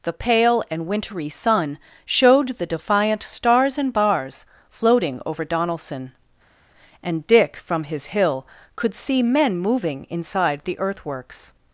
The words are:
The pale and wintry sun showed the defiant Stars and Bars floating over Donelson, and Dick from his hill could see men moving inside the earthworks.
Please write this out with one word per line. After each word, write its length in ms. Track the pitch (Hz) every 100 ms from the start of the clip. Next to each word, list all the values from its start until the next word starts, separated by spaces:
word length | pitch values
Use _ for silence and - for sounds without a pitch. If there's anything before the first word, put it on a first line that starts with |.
The 100 | -
pale 500 | 170 247 226 233 233 -
and 160 | 160 165
wintry 420 | 214 - 190 151
sun 480 | - 226 214 151 147 - - -
showed 480 | - 254 269 262
the 100 | 247
defiant 560 | 170 160 - 202 214 214
Stars 560 | - - 240 240 269 269
and 160 | 269
Bars 520 | 214 208 165 131 - - _ _
floating 520 | - 226 240 165 127
over 200 | - 156
Donelson, 680 | 156 170 170 170 - 135 131 _ _ _ _ _ _ _ _ _
and 240 | 175 165 151
Dick 300 | 226 156 -
from 260 | - 165
his 240 | 147 151 -
hill 400 | 208 180 131 - - - -
could 180 | 226
see 300 | - - 262
men 340 | 240 269 285 175
moving 460 | 185 254 175 135
inside 580 | - 170 160 196 170 147
the 160 | - -
earthworks. 760 | 190 196 156 131 - - - _ _